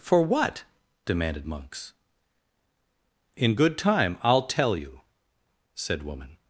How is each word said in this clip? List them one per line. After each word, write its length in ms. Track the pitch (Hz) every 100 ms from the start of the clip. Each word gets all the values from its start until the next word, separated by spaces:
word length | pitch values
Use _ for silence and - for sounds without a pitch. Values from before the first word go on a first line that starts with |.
"For 200 | - 175
what?" 400 | 165 277 - - - _ _ _
demanded 400 | - 85 80 76
Monks. 480 | 71 76 71 - - _ _ _ _ _ _ _ _ _ _ _ _ _ _
"In 200 | - 123
good 240 | 110 156 156
time 400 | 202 208 95 87
I'll 240 | 117 131 131
tell 300 | - 127
you." 260 | 90 71 - _ _ _ _ _ _ _
said 300 | - - 80
woman. 320 | 73 69 67 -